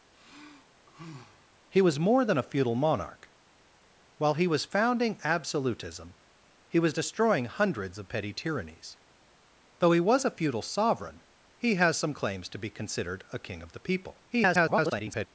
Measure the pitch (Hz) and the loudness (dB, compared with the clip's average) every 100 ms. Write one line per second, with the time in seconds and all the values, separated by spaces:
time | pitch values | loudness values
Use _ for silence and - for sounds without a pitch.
0 | _ _ - 285 302 285 _ _ _ - | _ _ -20 -20 -20 -20 _ _ _ -20
1 | 165 143 113 - _ _ _ 190 185 143 | -18 -16 -20 -20 _ _ _ 4 4 4
2 | 175 254 226 156 - 139 123 117 156 123 | 4 4 4 0 0 0 0 2 2 0
3 | 78 - - _ _ _ _ _ _ _ | -2 -12 -20 _ _ _ _ _ _ _
4 | _ _ 151 147 180 151 - 196 233 240 | _ _ 0 2 0 0 -2 0 0 0
5 | 233 196 151 170 143 156 131 104 90 - | -2 -2 -2 -2 -2 -2 -2 -4 -8 -12
6 | 87 - _ _ _ _ _ 170 165 143 | -18 -20 _ _ _ _ _ 0 0 -2
7 | 151 - 226 170 120 - 202 117 95 95 | -6 0 2 2 -2 0 0 0 -6 -10
8 | 98 113 101 98 165 143 82 82 - - | -8 -6 -6 -8 -6 -6 -8 -16 -20 -20
9 | _ _ _ _ _ _ _ _ 175 170 | _ _ _ _ _ _ _ _ 4 4
10 | 175 262 269 - 160 113 - - 226 185 | 4 2 2 -2 -2 -2 -4 0 0 0
11 | 90 76 _ _ _ _ 240 180 175 151 | -4 -14 _ _ _ _ 0 4 4 2
12 | 160 135 113 95 90 107 107 - 107 - | -4 -2 -4 -4 -8 -10 -10 -8 -6 -6
13 | 87 95 - - - 85 82 - - 185 | -4 -8 -10 -12 -10 -14 -12 -12 -4 -4
14 | - - _ 240 196 175 165 214 151 113 | -6 -20 _ 2 4 4 4 2 2 -2
15 | 110 113 98 | -4 -6 -4